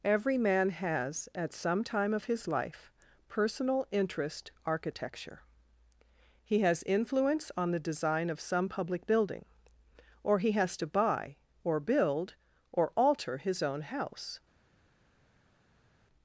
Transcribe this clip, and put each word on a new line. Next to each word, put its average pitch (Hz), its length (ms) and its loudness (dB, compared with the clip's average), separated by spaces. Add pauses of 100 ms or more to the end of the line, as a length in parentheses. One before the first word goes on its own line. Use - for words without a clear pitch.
Every 214 340 2
man 190 320 4
has, 160 680 -2
at 165 180 -4
some 180 300 0
time 208 300 0
of 214 120 -2
his 233 220 -2
life, - 440 -2 (360)
personal 254 640 0
interest 185 600 -2 (140)
architecture. - 760 -6 (1000)
He 208 160 2
has 175 240 4
influence 262 720 2
on 175 160 2
the 170 80 0
design 160 520 0
of 151 100 -6
some 180 260 0
public 180 400 -4
building; 220 380 0 (800)
or 208 160 2
he 220 120 2
has 196 260 0
to 165 80 -2
buy, 185 500 0 (300)
or 156 160 0
build, 175 540 0 (360)
or 170 240 0
alter 269 400 2
his 185 260 -2
own 143 200 -2
house. - 580 -8 (1800)